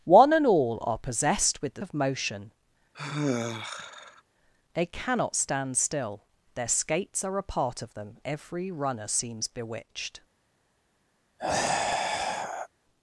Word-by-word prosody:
One 280 +5 +11
and 320 -4 +6
all 115 - +4
are - - -1
possessed 130 +5 +2
with 145 - -5
the - - -9
of 200 - -10
motion. 130 -8 -2 2.2
They 170 +2 +1
cannot 245 +6 -2
stand 135 -1 0
still. 120 -6 +1 0.3
Their 120 -3 -5
skates 160 +7 +1
are 195 0 -4
a 195 - -2
part 125 -8 -3
of 120 0 -11
them, 105 -1 -13
every 175 +5 -6
runner 135 - -4
seems 115 -1 0
bewitched. 115 -2 -9
135 Hz, 110 wpm, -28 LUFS, 115-175 Hz, 2.2 s, One